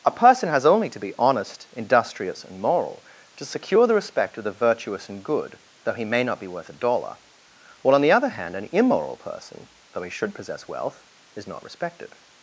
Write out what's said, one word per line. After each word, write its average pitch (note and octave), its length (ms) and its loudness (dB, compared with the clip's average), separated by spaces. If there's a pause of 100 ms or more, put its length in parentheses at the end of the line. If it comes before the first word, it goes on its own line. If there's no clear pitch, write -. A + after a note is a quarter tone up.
A - 80 4
person A#3+ 380 6
has C#3 160 2
only F#3 240 6
to - 100 -12
be G2 200 -6
honest, A#2+ 540 0
industrious, A2 720 0
and F#2 160 -16
moral, B2 460 -2 (300)
to C#3+ 100 -14
secure G3+ 400 2
the A3+ 80 2
respect C#3+ 420 -2
of A2 100 -12
the G#2 60 -2
virtuous A2 580 0
and G2+ 140 -12
good, G2 360 -4 (240)
though - 100 -2
he F#2 120 -6
may A#2+ 180 0
not A#2+ 160 -4
be G2 80 -12
worth F2 220 -12
a - 100 -20
dollar; A#2 400 -2 (640)
while C3 160 6
on C#3+ 40 4
the D3+ 120 6
other B3 160 4
hand, F#2 260 -8
an G2 160 -8
immoral B2+ 460 2
person, - 500 -14 (240)
though F2+ 120 -8
he F2+ 80 -10
should G#2 240 -4
possess F2+ 340 -12
wealth, C2+ 340 -8 (320)
is G2+ 140 -14
not E2 160 -14
respected." - 500 -12 (280)